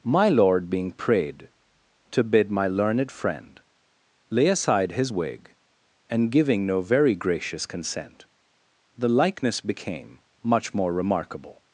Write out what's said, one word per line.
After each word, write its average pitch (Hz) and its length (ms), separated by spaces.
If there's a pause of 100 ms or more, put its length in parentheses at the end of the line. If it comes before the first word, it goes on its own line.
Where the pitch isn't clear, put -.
My 175 260
Lord 92 380
being 92 260
prayed 87 560 (600)
to 127 140
bid 107 260
my 98 180
learned 107 440
friend - 500 (680)
lay 120 160
aside 101 460
his 127 200
wig, 78 420 (540)
and 113 240
giving 127 340
no 95 140
very 120 360
gracious 85 500
consent, - 580 (760)
the 120 120
likeness 131 500
became 90 600 (220)
much 117 320
more 92 200
remarkable. 90 680 (120)